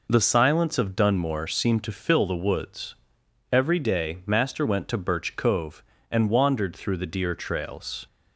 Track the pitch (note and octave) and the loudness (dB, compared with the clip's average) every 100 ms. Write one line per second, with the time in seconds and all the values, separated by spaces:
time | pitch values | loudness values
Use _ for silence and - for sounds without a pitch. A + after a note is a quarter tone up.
0 | - A#2 - A#2+ C3 D#3+ E3 - G2+ F#2+ | 2 2 4 4 4 2 0 0 -2 2
1 | G#2 G2 E2 D#2 D#2+ - A#2+ A2+ A2 - | 2 2 0 -4 -4 -2 2 2 0 -6
2 | - D#3+ F#2 F2+ G2 F2 - - - - | 0 2 2 0 0 0 -4 -12 -16 -16
3 | _ _ _ _ _ B2+ C#3 F3 B2 F#2 | _ _ _ _ _ 0 2 0 2 0
4 | D#2+ F2+ F#2+ G#2+ C3 - C3+ G2 D#2+ G#2+ | -2 -6 0 0 0 -2 0 0 -2 -4
5 | F#2 E2+ - - A#2+ F#2+ D#2 - _ _ | -2 -2 -4 -2 0 0 -4 -12 _ _
6 | _ A#2 G#2+ A#2 C#3 B2+ F#2+ - - F#2 | _ 0 2 2 2 2 -2 -4 -4 -4
7 | E2+ F#2+ F2+ E2+ - E2 D2 C#2+ - - | -2 -2 -2 -4 -4 -4 -6 -10 -12 -12
8 | - _ _ | -14 _ _